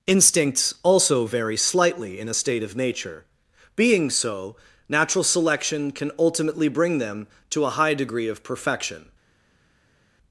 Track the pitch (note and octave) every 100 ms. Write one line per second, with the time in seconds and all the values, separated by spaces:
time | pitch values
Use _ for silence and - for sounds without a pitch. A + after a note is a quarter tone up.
0 | - F#3+ F3 F3 C#3+ C3 - - F3 F#3+
1 | - C3+ A2 A#2+ A2 A2 - F3+ F3 A#2+
2 | G#2+ F#2+ A2 A2+ - A#2+ G#2+ G#2+ B2+ -
3 | F#2 D#2+ _ _ _ _ _ - A#3+ G3+
4 | C#3+ A#2 A#2 G2+ F#2+ A2+ _ _ - D3
5 | D#3+ F#3+ D#3 F3+ E3 D3 - D3+ C#3+ C#3
6 | D3 - E3 D#3+ D#3 D#3+ D3+ C3 F3 D#3
7 | A2 G#2 G#2 _ _ D#3+ C#3 A#2+ D#3 D3
8 | B2+ A#2 A2+ G#2 - B2 D3 A#2+ - D#2+
9 | D#2 _ _ _ _ _ _ _ _ _
10 | _ _ _